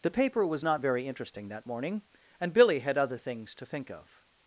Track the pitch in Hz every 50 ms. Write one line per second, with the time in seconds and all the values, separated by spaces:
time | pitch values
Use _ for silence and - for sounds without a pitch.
0 | - 175 - 233 269 262 - 233 202 170 156 143 151 165 156 147 123 135 127 123
1 | 127 135 123 - 120 - - 104 104 101 107 110 - 120 120 117 131 165 202 214
2 | - _ - - - - - - 180 175 160 226 247 220 160 135 117 143 135 143
3 | 139 127 127 117 - 135 120 113 110 104 - - 131 - - 147 127 - 95 78
4 | - - - - _ _ _ _ _